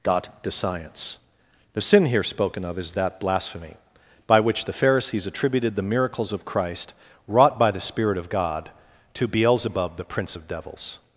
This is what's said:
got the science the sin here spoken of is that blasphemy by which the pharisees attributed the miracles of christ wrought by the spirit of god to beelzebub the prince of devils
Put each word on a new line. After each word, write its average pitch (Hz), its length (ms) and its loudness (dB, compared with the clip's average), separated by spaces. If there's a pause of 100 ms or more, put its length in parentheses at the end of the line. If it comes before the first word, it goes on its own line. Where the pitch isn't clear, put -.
got - 400 -2
the 92 80 -4
science - 680 -6 (540)
the 107 80 -2
sin 196 260 6
here 117 160 2
spoken 95 420 -4
of 87 120 -6
is 85 160 -8
that 95 260 -2
blasphemy 92 560 -4 (520)
by 110 120 8
which 110 260 0
the - 80 -6
pharisees 123 540 2
attributed 117 480 0
the 98 60 0
miracles 113 520 -2
of 98 120 -8
christ 87 480 -4 (340)
wrought 120 320 6
by 113 140 4
the 95 80 -6
spirit 104 380 -2
of 87 120 -8
god 82 400 -2 (440)
to 120 140 -2
beelzebub 104 720 2
the 90 60 -10
prince - 320 -6
of 80 140 -14
devils - 520 -12 (160)